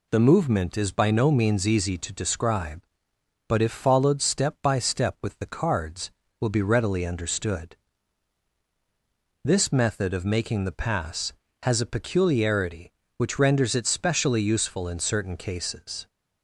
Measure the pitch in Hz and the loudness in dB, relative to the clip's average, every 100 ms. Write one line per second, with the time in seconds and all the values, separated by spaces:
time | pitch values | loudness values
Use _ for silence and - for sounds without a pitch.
0 | _ 110 120 196 147 101 90 110 101 - | _ 4 8 6 6 0 0 -2 -2 2
1 | 107 107 139 139 110 104 98 110 92 87 | 2 4 4 4 2 2 2 2 0 -6
2 | - 101 92 - 120 107 82 78 _ _ | -8 -6 -6 -2 0 -2 -4 -10 _ _
3 | _ _ _ _ _ 110 113 - 135 131 | _ _ _ _ _ 0 0 0 2 4
4 | 139 143 - - 139 - 139 131 - - | 4 0 -2 -2 -4 -2 -2 0 -2 -2
5 | 117 - 101 - - - 165 117 80 90 | -2 -2 -10 -8 -12 -6 -2 -2 -4 -12
6 | - _ _ _ 113 104 98 120 110 92 | -14 _ _ _ -2 0 2 2 2 -2
7 | 87 87 85 - 110 90 82 - _ _ | -4 -6 -6 -4 -2 -4 -8 -20 _ _
8 | _ _ _ _ _ _ _ _ _ _ | _ _ _ _ _ _ _ _ _ _
9 | _ _ _ _ 120 196 - 135 117 - | _ _ _ _ 0 2 2 2 2 0
10 | 95 92 95 110 - 107 95 - 120 101 | -2 0 0 0 0 -2 -4 -4 -4 -2
11 | 80 - - - _ _ 127 117 120 113 | -4 -8 -10 -12 _ _ -2 -2 -2 -6
12 | - 175 185 127 107 104 90 82 87 _ | -2 0 2 2 2 0 -2 -8 -20 _
13 | _ _ 120 - 139 139 123 127 - - | _ _ -4 2 2 4 2 0 -2 -2
14 | 180 147 143 117 104 110 - 95 87 87 | -2 0 0 0 0 0 -2 -6 -6 -6
15 | - 107 92 87 - 90 - - - - | -4 -4 -4 -8 -8 -8 -8 -10 -12 -14
16 | - _ _ _ | -14 _ _ _